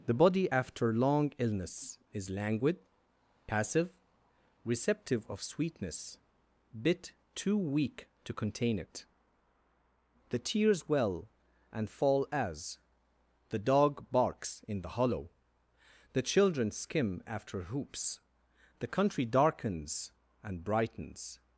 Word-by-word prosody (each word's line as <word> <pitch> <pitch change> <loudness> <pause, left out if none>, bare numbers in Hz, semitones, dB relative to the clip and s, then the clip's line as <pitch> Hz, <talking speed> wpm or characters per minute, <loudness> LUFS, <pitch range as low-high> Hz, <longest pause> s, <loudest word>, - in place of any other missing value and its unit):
The 120 - +3
body 185 +5 +6
after 125 -3 +1
long 140 +4 +4
illness 105 - -3
is 100 -2 -6
languid, 110 - +1 0.7
passive, 135 +12 +1 0.7
receptive 120 - 0
of 100 -2 -9
sweetness, 145 - -5 0.5
bit 165 +9 -1 0.2
too 205 +2 +1
weak 150 - -1 0.2
to - - -7
contain 110 0 -1
it. 80 - -11 1.2
The 125 - -1
tears 210 - +3
well 105 - +1 0.4
and 110 -2 -4
fall 135 -1 +3
as 105 - -3 0.7
the 110 - -2
dog 140 +4 +4
barks 125 -1 +1
in 100 -4 -4
the 90 - -9
hollow, 120 0 0 0.8
the 130 - +2
children 135 - +4
skim 95 -4 -2
after 105 -4 -7
hoops, 125 +9 -4 0.6
the - - -4
country 190 -8 +1
darkens 115 - +1 0.3
and 90 -5 -7
brightens. 110 - -3
120 Hz, 110 wpm, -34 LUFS, 105-150 Hz, 1.2 s, body